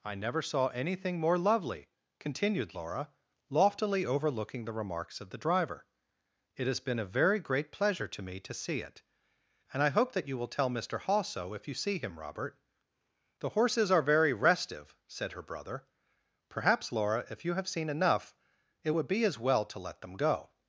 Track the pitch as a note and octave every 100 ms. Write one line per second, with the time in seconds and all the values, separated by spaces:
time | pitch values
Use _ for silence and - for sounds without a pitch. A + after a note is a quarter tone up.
0 | G#2+ G2+ A2 D3 - C#3+ B2+ B2 D3 F#3
1 | F#3 F3 D#3+ F3 F#3 A3 D3+ E2 - _
2 | _ _ D#3+ C3 G#3 F#3 F#2+ F2+ E2 G2+
3 | D3 _ _ _ _ C#3 G3 - G#3+ F#3+
4 | C#3 C3+ D3+ A#2 G#2+ B2+ A2+ A2 G#2 E2+
5 | E2+ - F#2+ - D3+ F#3 D3 D#2+ _ _
6 | _ _ _ _ _ - B2+ B2+ - A#2
7 | G2 A2+ E3+ G#3 D#3 C3+ D3+ - G#3 F3+
8 | G2+ - F#2 F#2 - - - C#3 C#2+ -
9 | _ _ _ _ _ _ _ C#3 D3 D3
10 | B3 F#3+ D3 C3 A#2+ - C3 B2 - A2
11 | - G#3 F3+ - F2+ G#2 - - G3+ F#3+
12 | G#2 E2 D2+ D2+ C3+ _ _ _ _ _
13 | _ _ _ _ C#3 G#3 A#3+ A#3+ G3 F3+
14 | C3+ D#3 D#3 G#2+ C#3+ F3 - D2+ D2 _
15 | _ - G2 - D#2+ D#2+ D2+ C3 _ _
16 | _ _ _ _ _ - C3 A#3 - A#2
17 | G#2 A2+ - A2+ E3 F3 F#3 E3+ D#3 D3
18 | F3+ G#2+ - _ _ _ _ _ E3 E3+
19 | C3+ G#3 A3 A#2 B2 B2 G#2+ - F2+ -
20 | F2+ F#2+ D3+ G#2+ - _